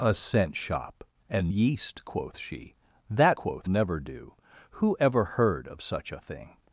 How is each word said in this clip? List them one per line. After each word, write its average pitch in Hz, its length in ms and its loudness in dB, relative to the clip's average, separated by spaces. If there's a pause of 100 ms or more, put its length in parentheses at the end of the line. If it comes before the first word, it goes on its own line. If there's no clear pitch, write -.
"A 110 120 4
cent 92 400 0
shop, - 480 -6 (260)
and 92 240 0
yeast!" 107 580 0
quoth - 320 -8
she; - 380 -14 (360)
"That 147 280 4
quoth - 320 -6
never 92 340 2
do! 65 320 -12 (380)
Who 214 280 0
ever 127 260 4
heard 95 420 2
of - 160 -14
such - 280 -6
a 71 80 -10
thing? 73 380 -14 (160)